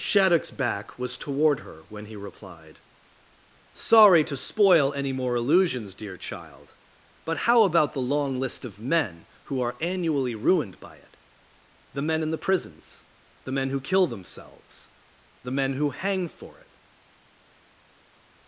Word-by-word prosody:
Shattuck's 190 -5 +3
back 110 -7 -4
was 125 0 -3
toward 145 0 0
her 80 - -15
when 105 0 -11
he 110 - -11
replied. 100 -2 -13 0.9
"Sorry 205 -8 +7
to 145 - -4
spoil 170 -2 +5
any 140 -1 -3
more 130 -2 -2
illusions, 125 - +1
dear 95 -2 -9
child, - - -9 0.5
but 165 0 -3
how 235 0 +6
about 165 -7 +3
the 135 - -3
long 135 0 -1
list 130 -1 -1
of 105 -4 -10
men 115 - -2 0.2
who 135 -2 -4
are 120 0 -3
annually 160 -7 -1
ruined 115 - 0
by - - -15
it? - - -25 0.7
The 140 - -5
men 160 +2 -1
in 155 - -2
the 160 - -2
prisons, 190 +1 -3 0.4
the 130 - -8
men 135 0 -2
who 135 0 -3
kill 185 +6 +2
themselves, 95 - -9 0.6
the 125 - -7
men 135 0 -1
who 145 +2 -1
hang 190 -1 -3
for - - -15
it?" - - -26
140 Hz, 150 wpm, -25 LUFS, 125-170 Hz, 0.9 s, Sorry